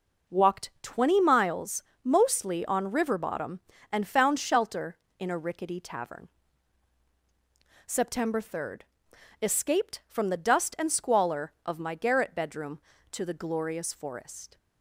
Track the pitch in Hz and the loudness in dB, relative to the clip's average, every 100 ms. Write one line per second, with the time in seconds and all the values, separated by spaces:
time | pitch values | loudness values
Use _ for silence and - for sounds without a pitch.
0 | _ _ _ 180 196 196 - _ - - | _ _ _ 4 4 4 -14 _ -8 0
1 | 262 403 339 254 185 170 175 - _ _ | 4 6 6 6 4 -2 -6 -8 _ _
2 | 254 330 523 - 196 170 - 190 190 247 | 2 6 6 2 -2 -4 0 -2 0 -2
3 | 302 185 156 - 120 185 _ _ - 214 | 0 0 -2 -4 -6 -10 _ _ -6 -4
4 | 202 269 262 294 - 254 220 175 160 - | 0 4 4 2 2 2 2 -4 -8 -12
5 | _ _ 185 175 160 170 170 175 - - | _ _ -4 -4 -4 -8 -8 -8 -8 -10
6 | 120 - - _ _ _ _ _ _ _ | -10 -12 -20 _ _ _ _ _ _ _
7 | _ _ _ _ _ _ _ _ - - | _ _ _ _ _ _ _ _ -6 -2
8 | 233 247 226 220 - 170 127 92 - _ | -2 -2 -2 -4 -6 -8 -8 -10 -18 _
9 | _ - - _ - - - 311 - - | _ -20 -20 _ -2 0 2 0 0 -10
10 | _ - 202 175 185 285 - - 320 - | _ -4 -2 0 2 2 2 -4 -2 -2
11 | - 220 180 147 151 _ - 160 165 165 | 2 4 4 -2 -6 _ -8 -6 -6 -2
12 | 233 262 233 - 156 151 147 156 _ _ | 0 0 0 -4 -6 -6 -10 -10 _ _
13 | _ - 180 165 165 160 160 160 165 - | _ -6 -6 -6 -4 -4 -2 -4 -6 -8
14 | 147 123 - - - _ _ _ | -10 -10 -12 -16 -18 _ _ _